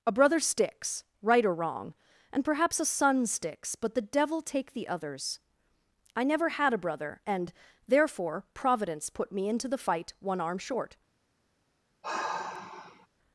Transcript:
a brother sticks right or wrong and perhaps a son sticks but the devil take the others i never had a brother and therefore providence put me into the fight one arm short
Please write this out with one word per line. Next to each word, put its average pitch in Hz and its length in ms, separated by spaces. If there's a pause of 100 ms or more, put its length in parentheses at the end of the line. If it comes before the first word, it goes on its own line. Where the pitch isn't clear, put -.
a 233 40
brother 277 280
sticks - 640 (180)
right 226 240
or 185 80
wrong 156 400 (380)
and 277 120
perhaps 311 360
a 320 60
son 269 420
sticks - 480
but 220 180
the 254 80
devil 294 400
take - 320
the 220 140
others 151 520 (760)
i 233 80
never 311 260
had 285 240
a 220 40
brother 156 480
and 180 280 (340)
therefore 208 640
providence 208 560
put - 220
me 196 160
into 233 200
the 254 100
fight 170 420
one 190 220
arm 170 160
short - 400 (2250)